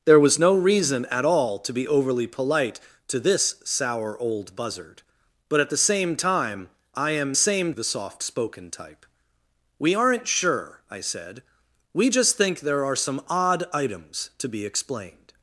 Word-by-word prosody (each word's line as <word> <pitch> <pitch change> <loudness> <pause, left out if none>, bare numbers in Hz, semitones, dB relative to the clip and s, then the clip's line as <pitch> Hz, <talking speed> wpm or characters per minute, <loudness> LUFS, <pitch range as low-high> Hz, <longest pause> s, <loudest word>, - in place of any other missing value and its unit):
There 155 -1 +10
was 145 +1 +6
no 180 +3 +6
reason 185 -9 +2
at 125 +3 -2
all 100 - +2
to - - -6
be 130 +1 -4
overly 130 -5 +1
polite 135 -3 -2 0.3
to - - -2
this - - +2
sour 110 -3 -2
old 105 -5 -6
buzzard, - - -9 0.4
but 150 - +2
at 145 - +2
the 150 - -4
same 180 +1 +3
time 110 - -1 0.3
I 155 - -1
am 140 -3 -1
same 180 +1 +3
the 115 -7 -7
soft 110 - -4
spoken 95 -6 -6
type. - - -15 0.7
"We 165 +5 +2
aren't 250 +2 +2
sure," - - 0
I - - -11
said. - - -7 0.5
"We 265 - +3
just 250 -1 +4
think 190 -6 +1
there 140 -1 -1
are 135 -1 -2
some 140 0 -2
odd 180 +1 +1
items 95 - -5
to 135 - -5
be 110 -3 -8
explained." 105 - -7
145 Hz, 165 wpm, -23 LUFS, 120-180 Hz, 0.7 s, There